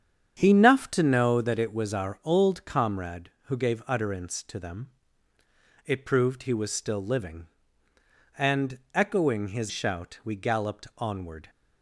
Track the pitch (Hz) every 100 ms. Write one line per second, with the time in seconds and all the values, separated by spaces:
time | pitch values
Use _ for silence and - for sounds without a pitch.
0 | _ _ _ - 196 202 226 269 - -
1 | 151 127 120 120 117 113 113 110 107 101
2 | 95 101 160 180 196 180 - 139 113 98
3 | 90 87 87 _ - 131 123 117 - 123
4 | 107 95 87 - - 101 87 92 127 _
5 | _ _ _ _ _ _ _ _ - 131
6 | - 131 123 131 131 113 107 - - 104
7 | 98 131 90 82 82 _ _ _ _ _
8 | _ _ _ - 139 139 135 131 _ 175
9 | 202 202 156 110 101 113 107 - 110 87
10 | 87 - 113 101 117 113 104 - - -
11 | 113 98 87 80 - _ _ _